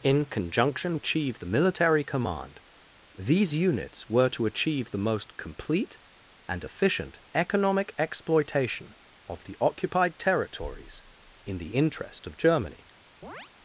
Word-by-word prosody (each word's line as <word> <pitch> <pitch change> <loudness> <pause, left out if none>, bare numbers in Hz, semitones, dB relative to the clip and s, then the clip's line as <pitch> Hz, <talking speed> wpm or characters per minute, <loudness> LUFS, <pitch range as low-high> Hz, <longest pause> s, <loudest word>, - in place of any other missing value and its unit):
In 140 +2 +4
conjunction 140 - 0
achieve 145 -4 0
the - - -10
military 160 - +4
command, 90 - -4 0.6
these 155 - +2
units 175 -8 -1
were 125 +3 +5
to 120 -2 -2
achieve 135 +3 +1
the 100 - -4
most 110 +1 -2
complete - - -4 0.5
and 90 - -4
efficient 195 -1 0
economic 195 +3 +2
exploitation 155 -4 0 0.3
of - - -11
the - - -13
occupied 180 -2 +1
territories 190 -1 -2 0.4
in 95 -2 -6
the 85 - -10
interest 145 +5 -1
of - - -14
Germany. 165 -1 +2
150 Hz, 120 wpm, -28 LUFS, 115-170 Hz, 0.6 s, were